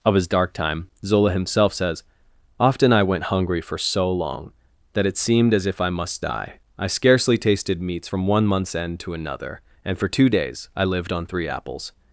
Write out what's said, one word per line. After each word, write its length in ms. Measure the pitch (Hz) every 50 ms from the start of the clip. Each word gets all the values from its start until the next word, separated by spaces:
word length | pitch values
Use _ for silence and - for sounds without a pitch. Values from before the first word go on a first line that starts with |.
| _
Of 120 | 110 98
his 120 | 98 90
dark 260 | - - 90 90 90 _
time, 340 | - 82 78 78 80 85 - _ _ -
Zola 260 | 98 107 104 104 101
himself 420 | 92 95 92 - - 117 104 98 -
says: 300 | - 95 87 82 - _ _ _ _ _ _ _ _ _ _ _ -
"Often 320 | 120 135 135 - 139 127
I 120 | 117 107 101
went 220 | 95 95 82 -
hungry 360 | - 98 95 92 90 90 82
for 160 | - - 90
so 340 | 85 - - - 101 92 92
long, 400 | 92 90 82 71 65 64 78 - _ _ _ _ _ _ _ _ _
that 120 | 107 98
it 120 | 98 95
seemed 360 | - - 113 117 117 117 117 110
as 120 | 101 90
if 140 | 98 92 -
I 100 | 90 90
must 320 | 90 87 87 85 - -
die. 360 | - 76 62 52 50 - - _ _ _ _
I 100 | - 92
scarcely 500 | - - - - 127 127 127 - - 117
tasted 440 | 110 - 110 104 98 - - 95 85
meats 260 | 90 90 87 85 -
from 220 | - - 95 92
one 200 | 98 104 107 110
month's 280 | 104 98 95 95 - -
end 260 | 85 85 85 85 85
to 140 | - 92 85
another, 460 | 82 80 73 67 - - 65 78 - _ _ _ _ _
and 140 | 98 95 -
for 80 | 101
two 220 | 95 - - 135 127
days 400 | 110 92 73 64 65 - - - _
I 80 | - 95
lived 260 | 95 92 90 87 90
on 160 | 90 85 82
three 240 | - 92 90 82 76
apples. 440 | 65 69 _ 65 64 65 - - _ _ _ _